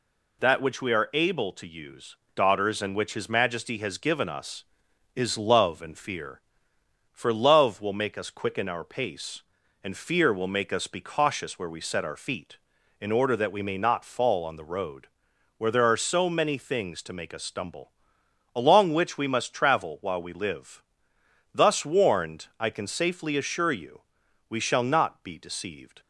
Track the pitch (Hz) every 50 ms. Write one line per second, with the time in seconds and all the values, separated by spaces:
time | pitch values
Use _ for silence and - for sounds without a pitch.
0 | _ _ _ _ _ _ _ _ 123 127 135 - 131 131 120 - 135 123 117 107
1 | 107 - - 151 165 185 190 143 110 92 - - - 85 82 82 76 69 67 67
2 | - - - _ _ _ _ - 98 95 98 90 98 107 104 - 104 95 95 104
3 | 107 - - 110 95 101 113 117 123 120 120 113 - - 117 101 107 104 90 90
4 | - 143 165 143 120 87 76 69 - - - - - _ _ _ _ _ _ _
5 | _ _ _ 127 127 107 - 117 107 107 120 117 101 87 80 78 85 80 78 -
6 | - - 95 82 73 67 67 _ _ _ _ _ _ _ _ _ _ _ _ _
7 | _ _ _ - - 123 113 107 117 139 156 156 143 117 92 - 104 101 98 104
8 | 107 101 - 101 90 - _ - - 120 - 113 98 95 87 85 78 _ - -
9 | 131 98 73 69 - - - - _ _ _ _ _ _ _ _ - 98 92 -
10 | - - 165 180 165 135 104 92 92 92 98 101 98 - 101 90 - - - 95
11 | - - - - 147 147 - - - 80 - - 92 82 82 80 - - - 104
12 | 90 78 73 - - - 131 87 - _ - _ _ _ _ _ _ _ _ _
13 | 104 104 110 120 135 135 120 104 107 101 92 101 101 101 95 95 104 117 120 -
14 | - - - - 123 123 104 90 82 80 80 80 78 78 87 98 95 78 71 65
15 | - _ _ _ _ _ _ _ _ _ _ _ 110 113 110 123 120 117 113 107
16 | - - - 175 185 175 170 165 156 151 143 120 - - 135 120 101 90 80 -
17 | - - 92 87 82 78 - 78 - - _ - 90 87 78 69 64 _ _ _
18 | _ _ _ _ _ _ _ _ _ _ _ 123 120 147 180 214 208 170 147 160
19 | 175 - - - 143 135 131 120 - - - - 156 143 131 107 92 82 76 -
20 | - 98 92 90 85 87 85 87 104 101 87 69 65 - - - _ _ _ _
21 | _ _ _ _ _ _ _ _ _ _ _ - 160 208 202 - - 143 160 196
22 | 196 147 110 95 82 80 78 78 - _ _ _ 113 113 - - 104 - - -
23 | 170 175 175 - 165 156 147 143 135 - - - 175 165 139 92 76 64 - -
24 | _ _ _ _ _ _ _ _ _ _ 110 113 - - 147 131 120 127 147 160
25 | 143 - - _ _ 95 82 73 - 73 - - - 92 76 67 64 - _ -
26 | _